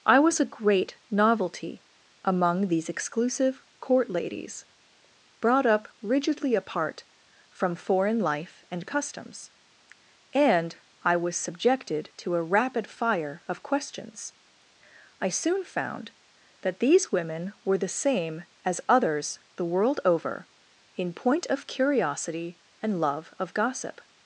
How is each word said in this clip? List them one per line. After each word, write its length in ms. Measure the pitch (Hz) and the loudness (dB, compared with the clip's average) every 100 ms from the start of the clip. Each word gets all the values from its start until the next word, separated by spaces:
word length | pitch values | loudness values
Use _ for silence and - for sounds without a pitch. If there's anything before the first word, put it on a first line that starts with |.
I 120 | - 254 | 6 6
was 220 | 320 320 | 6 2
a 60 | |
great 520 | 247 - 208 196 - - _ | -2 0 2 2 0 -8 _
novelty 720 | 202 214 226 196 - 170 - _ _ _ _ | 2 4 4 -2 -6 -12 -12 _ _ _ _
among 440 | - 185 175 175 196 | 0 2 2 2 2
these 200 | 165 160 | 0 -2
exclusive 720 | 175 - 226 240 - 262 262 _ _ | -8 -6 -2 -2 0 -2 -2 _ _
Court 300 | - 262 254 | 2 2 2
ladies, 560 | 175 175 - - - - _ _ _ _ _ _ _ | -2 -4 -8 -10 -14 -20 _ _ _ _ _ _ _
brought 240 | 226 269 | 2 4
up 220 | 262 214 214 _ | 4 2 0 _
rigidly 540 | 202 269 277 285 277 | -2 0 0 -2 0
apart 480 | 214 - 180 156 - - _ _ _ _ | 0 0 -4 -4 -6 -20 _ _ _ _
from 240 | - 185 | -2 -2
foreign 440 | 175 - 190 202 226 | -2 0 2 2 0
life 440 | 175 147 170 - _ | 0 -2 -6 -18 _
and 160 | 180 - | -10 -4
customs, 680 | 294 277 - - - - _ _ _ _ - _ _ _ | -4 -4 -12 -16 -18 -20 _ _ _ _ -20 _ _ _
and 420 | 269 294 175 165 - _ _ | 2 4 4 0 -10 _ _
I 120 | 175 175 | 0 2
was 200 | 175 175 | 0 -4
subjected 760 | - 170 240 262 - 151 - - | -8 0 0 0 -2 -6 -6 -10
to 180 | 185 170 | -4 -2
a 80 | |
rapid 440 | 165 202 254 254 202 | 2 2 2 -4 -6
fire 540 | - 233 196 147 151 - | -4 0 0 -4 -10 -8
of 140 | 180 | -8
questions. 720 | - 277 - - - - - _ _ _ _ _ - - - _ | -2 -4 -4 -14 -14 -16 -18 _ _ _ _ _ -20 -20 -20 _
I 80 | 185 | -4
soon 340 | - 320 392 | -2 -2 -2
found 480 | 349 - 127 - - _ _ _ _ _ | -2 -4 -4 -8 -12 _ _ _ _ _
that 180 | 190 185 | -6 0
these 300 | 247 370 - | 4 4 4
women 440 | 180 165 160 180 - | -2 -2 -6 -8 -6
were 140 | - 190 | -2 0
the 100 | 185 | -2
same 560 | - 277 233 165 160 - _ | -2 0 0 -2 -8 -12 _
as 160 | 185 180 - | -4 -4 4
others 500 | 254 180 151 147 - _ - | 4 4 0 -4 -12 _ -6
the 80 | |
world 340 | 170 180 226 294 | -2 2 2 2
over 420 | 190 165 127 98 - _ _ _ _ | 2 2 0 -8 -14 _ _ _ _
in 180 | - 180 | -6 -6
point 340 | 170 247 311 - | -2 0 0 0
of 200 | 269 - | -4 -4
curiosity 920 | - 262 277 156 143 - 160 170 175 _ _ | -2 2 2 0 -2 -6 -6 -8 -12 _ _
and 200 | 220 185 | -4 0
love 320 | 151 143 165 - | 0 0 -8 -8
of 140 | 185 | -4
gossip. 460 | - 240 254 - - - _ | 0 -2 -2 -12 -14 -20 _